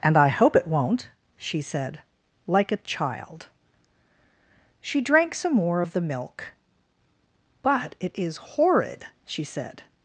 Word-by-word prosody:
"And 155 0 +6
I 145 -1 +8
hope 235 - +5
it - - +5
won't," 160 - 0 0.3
she 160 -3 -4
said, 145 0 -6 0.5
like 195 +3 +3
a 210 - +1
child. - - -6 1.3
She 285 -2 -1
drank 315 +6 +5
some 355 -5 -2
more 175 -5 +2
of 175 -1 -2
the 180 - -1
milk. 135 -6 -7 1.1
"But 270 -2 +1
it 180 0 -5
is 170 -5 -5
horrid!" 320 - +1 0.2
she - - -6
said. - - -10
180 Hz, 135 wpm, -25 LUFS, 155-260 Hz, 1.3 s, I